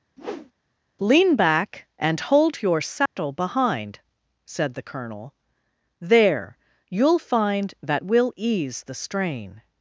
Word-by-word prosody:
"Lean 315 - +6
back, 160 - +1
and 160 +1 -1
hold 290 -1 +2
your 170 -6 +1
saddle 185 - -3
behind," 180 - -2 0.4
said 145 -5 -4
the - - -10
Colonel. 120 -1 -12 0.7
"There, 185 - +3 0.3
you'll 280 - +3
find 205 - -1
that 145 -1 -2
will 240 +4 +2
ease 190 - -3
the 130 - -11
strain." 125 - -6
185 Hz, 110 wpm, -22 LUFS, 140-235 Hz, 0.7 s, Lean